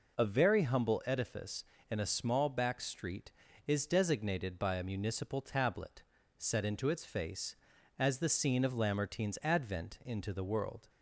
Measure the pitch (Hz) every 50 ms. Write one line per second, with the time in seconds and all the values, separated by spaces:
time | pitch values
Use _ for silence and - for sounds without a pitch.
0 | _ _ _ - 120 104 98 123 160 196 214 214 170 117 127 127 117 110 110 -
1 | - 120 131 127 117 - - - - - - - - - - - - _ 110 107
2 | 104 - - - - 117 120 135 147 143 135 123 123 123 127 - - - - -
3 | - 90 90 101 - - _ _ - - - - _ - 147 147 - - 175 185
4 | 190 170 151 104 107 104 95 90 92 95 90 90 101 98 92 92 90 95 98 98
5 | 98 110 113 - - - - 135 - - - 135 131 120 90 87 82 - _ -
6 | - _ _ _ _ _ _ _ - - - 110 95 104 104 - 127 143 170 -
7 | - - - 104 82 82 92 - - - - _ _ _ _ - _ _ _ -
8 | 135 139 131 127 165 151 - - - 143 127 127 131 131 127 117 110 104 101 101
9 | 101 - - - 110 104 98 - - 156 170 170 131 104 98 82 87 98 - -
10 | - 131 117 104 92 107 95 95 92 95 107 110 98 - - - - - _ _